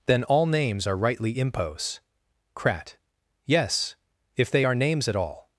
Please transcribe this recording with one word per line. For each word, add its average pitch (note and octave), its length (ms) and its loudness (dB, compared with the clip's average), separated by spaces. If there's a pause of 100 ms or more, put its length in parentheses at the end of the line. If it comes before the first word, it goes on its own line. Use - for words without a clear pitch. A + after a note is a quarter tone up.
Then B2+ 180 4
all D3 220 4
names C3+ 420 0
are F#2+ 100 0
rightly A2+ 380 0
impos? G#2+ 680 -4 (540)
Crat. F#2+ 420 -4 (480)
Yes, C#3+ 500 0 (400)
if B2 160 0
they C#3 140 2
are B2+ 100 0
names C#3 320 0
at G#2+ 80 -2
all. E2+ 340 -4 (100)